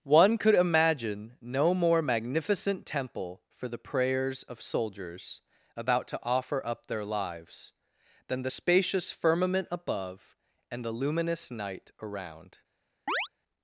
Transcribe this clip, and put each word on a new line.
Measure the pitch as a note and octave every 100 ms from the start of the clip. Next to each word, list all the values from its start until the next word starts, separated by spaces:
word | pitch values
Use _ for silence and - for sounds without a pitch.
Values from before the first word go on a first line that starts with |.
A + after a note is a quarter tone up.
One | C#3 D3+ G3+ A3+
could | G#3+
imagine | G3+ F3+ D#3+ D#3+ D3+ A2+ G2+ A2 A#2+
no | A#2+ C3 D#3+
more | F#3 E3+ E3
magnificent | D3 A#2 A#2 D3+ D#3 G3+ - F#3+ -
temple | D3 C3 G#2+ F2+ F#2 _
for | _ B2
the | A2+
prayers | - C3+ B2+ C3 C3+ C3
of | - B2
soldiers | - C3+ A2 G2 F2+ F2+ - - _ _ _
about | - A#2 B2 B2
to | C3+
offer | A#2+ B2+ - C#3
up | A#2+ A#2+ _
their | A2
lives | G#2 G#2 F#2+ E2+ E2+ - - _ _ _ _ _ -
than | C3
the | B2+
spacious | - - F3+ F3+ F#3+ -
firmament | - E3 E3 F#3 F#3 -
above | F3 - G#2+ F#2 F#2+ - _ _ _ _
and | B2
the | A2+
luminous | A2+ C#3 D#3+ E3 E3 -
night | A2+ G2+ F#2 - _
around. | G#2+ G2+ F2 D#2+ F2 - _ _ _ _ - C#5+ - _ _ _